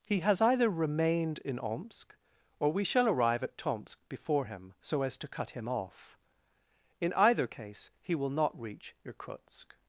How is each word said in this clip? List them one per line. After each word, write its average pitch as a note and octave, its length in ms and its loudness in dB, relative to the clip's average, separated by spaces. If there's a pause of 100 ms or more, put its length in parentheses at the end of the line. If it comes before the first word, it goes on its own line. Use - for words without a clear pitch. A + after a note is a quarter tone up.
He G#3 180 0
has G3 200 4
either A#3+ 280 6
remained D#3+ 680 2
in C3 200 -4
Omsk, B2+ 560 -8 (440)
or D3 120 4
we F#3+ 120 0
shall B3 240 2
arrive A#2+ 360 4
at - 140 -8
Tomsk A#2 420 -4 (100)
before C#3 360 -2
him, F#2+ 380 -10
so C#3+ 200 -2
as C3+ 160 -2
to D3+ 100 -8
cut - 240 -8
him A#2 160 -8
off; G#2+ 500 -6 (840)
in F3+ 140 -2
either F#3+ 340 4
case - 420 -12 (120)
he E3+ 140 -2
will C#3 140 -2
not D3 300 0
reach - 360 -10 (100)
Irkutsk." - 680 -12 (140)